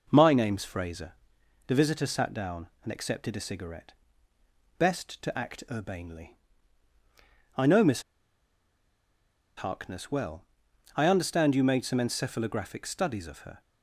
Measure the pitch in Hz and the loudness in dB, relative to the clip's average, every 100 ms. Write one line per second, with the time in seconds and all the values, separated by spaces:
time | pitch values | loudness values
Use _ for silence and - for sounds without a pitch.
0 | _ 139 160 135 107 98 - 98 90 87 | _ 8 8 6 2 -2 -6 -8 -8 -8
1 | 78 _ _ _ _ _ - 131 151 151 | -12 _ _ _ _ _ -2 2 2 0
2 | 143 - 123 113 95 85 82 _ - - | -4 -2 -4 -4 -6 -8 -12 _ -10 -8
3 | - 113 - 107 - 98 87 80 - _ | -6 -4 -6 -8 -8 -10 -10 -12 -18 _
4 | _ _ _ _ _ _ _ _ 175 175 | _ _ _ _ _ _ _ _ 0 0
5 | - - - - 120 - - 117 101 90 | -12 -10 -6 -6 -8 -12 -10 -10 -8 -10
6 | 85 80 82 _ _ _ _ _ _ _ | -10 -14 -18 _ _ _ _ _ _ _
7 | _ _ _ _ _ - 135 202 185 117 | _ _ _ _ _ 2 6 8 6 2
8 | - _ _ _ _ _ _ _ _ _ | -6 _ _ _ _ _ _ _ _ _
9 | _ _ _ _ _ - 98 - - 92 | _ _ _ _ _ -10 -8 -8 -10 -12
10 | - 143 95 80 _ _ _ _ _ - | -6 -6 -6 -10 _ _ _ _ _ 0
11 | 156 190 151 175 151 135 131 127 - 127 | 4 4 2 2 4 4 4 2 0 -2
12 | 120 - 131 - 113 110 92 123 - - | -2 -2 -6 -4 -4 -4 -6 -12 -12 -4
13 | 180 107 82 - 87 - _ _ | -4 -4 -10 -14 -18 -20 _ _